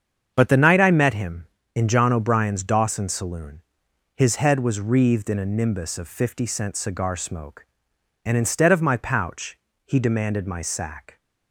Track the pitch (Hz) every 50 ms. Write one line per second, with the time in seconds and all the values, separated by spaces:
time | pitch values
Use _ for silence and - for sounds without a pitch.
0 | _ _ _ _ _ _ _ - 127 - 139 131 143 160 180 185 196 190 175 156
1 | 143 139 110 101 101 87 85 85 82 _ _ _ _ _ _ 117 117 107 117 123
2 | 123 123 123 117 107 117 117 113 107 104 101 95 95 104 113 107 110 107 - -
3 | 101 92 - - 98 90 87 85 78 71 73 80 _ _ _ _ _ _ _ _
4 | _ _ _ - 139 120 - - 147 147 143 135 123 123 107 104 101 107 123 131
5 | 127 120 120 110 104 - 107 101 95 98 104 113 117 117 104 95 101 - - -
6 | 85 - - - 123 120 - - 123 113 - - 107 101 - - - 110 92 87
7 | 95 92 90 - - - 95 82 76 71 _ - - _ _ _ _ _ _ _
8 | _ _ _ _ _ 110 120 120 117 - - - 156 170 185 165 160 143 127 117
9 | - - 135 113 90 80 - - - - - _ _ _ _ _ _ _ - 135
10 | 117 117 113 110 107 107 104 104 90 95 90 85 80 - - - 87 78 78 -
11 | _ - _ _ _ _ _ _ _ _